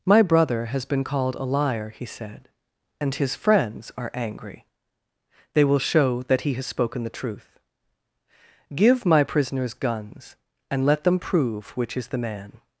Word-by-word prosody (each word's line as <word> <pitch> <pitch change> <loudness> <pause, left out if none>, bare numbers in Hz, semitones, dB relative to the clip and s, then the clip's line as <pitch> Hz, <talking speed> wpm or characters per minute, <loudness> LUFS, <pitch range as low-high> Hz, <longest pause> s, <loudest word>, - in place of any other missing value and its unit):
"My 205 +4 +8
brother 165 - +3
has 130 +2 -4
been 135 -1 -1
called 130 -2 -2
a - - -6
liar," 130 -5 -1
he 110 +3 -10
said, 110 -2 -12 0.5
"and 140 -2 -1
his 140 -2 -1
friends 125 - +1
are 120 -2 -5
angry. 115 -4 -8 0.9
They 150 - +6
will 140 0 +4
show 130 -4 +2
that 130 0 +2
he 145 - -1
has 130 +1 -5
spoken 120 0 -2
the 115 - -4
truth. 115 -2 -9 1.1
Give 235 - +5
my 160 -4 +6
prisoners 130 -4 -1
guns, 110 -5 -6 0.3
and 135 -1 0
let 150 +1 +3
them 180 0 +3
prove 120 - -1
which 120 0 -3
is 125 -3 -4
the 130 - -4
man." 105 -4 -7
130 Hz, 165 wpm, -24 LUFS, 115-145 Hz, 1.1 s, My